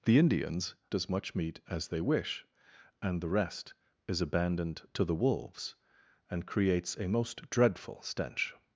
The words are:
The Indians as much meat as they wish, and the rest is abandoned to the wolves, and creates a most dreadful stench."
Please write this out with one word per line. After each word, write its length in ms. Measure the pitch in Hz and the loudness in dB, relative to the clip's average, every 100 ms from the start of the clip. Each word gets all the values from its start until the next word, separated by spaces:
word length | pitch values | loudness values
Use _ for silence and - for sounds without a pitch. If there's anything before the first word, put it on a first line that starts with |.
The 140 | - 123 | 6 6
Indians 580 | 170 87 78 85 - - _ | 6 4 0 -4 -6 -12 _
as 140 | 98 - | -4 -2
much 260 | 95 - | -4 -2
meat 260 | - 82 - - | -4 -4 -6 -8
as 200 | 85 - | -6 -4
they 120 | 82 | -2
wish, 460 | 98 143 - - _ _ _ - - _ | 0 0 -2 -10 _ _ _ -20 -20 _
and 200 | 101 87 | -4 -2
the 60 | 82 | 0
rest 460 | 101 87 - - - _ _ - | 0 0 -6 -14 -20 _ _ -6
is 140 | 87 | -2
abandoned 600 | 80 87 87 87 82 80 - | 0 2 2 0 -2 -6 -10
to 100 | - | -2
the 120 | 87 82 | 0 2
wolves, 600 | 127 78 - - - - _ _ _ _ _ | 2 0 -6 -12 -14 -14 _ _ _ _ _
and 160 | 87 - | -8 -2
creates 520 | 107 95 90 - - | 2 4 2 0 -6
a 100 | 92 | -2
most 420 | 113 117 - - | 0 -2 -8 -4
dreadful 520 | - 120 90 - - | 4 4 2 -12 -12
stench." 520 | - - 71 - - - _ | -8 -6 -4 -4 -6 -8 _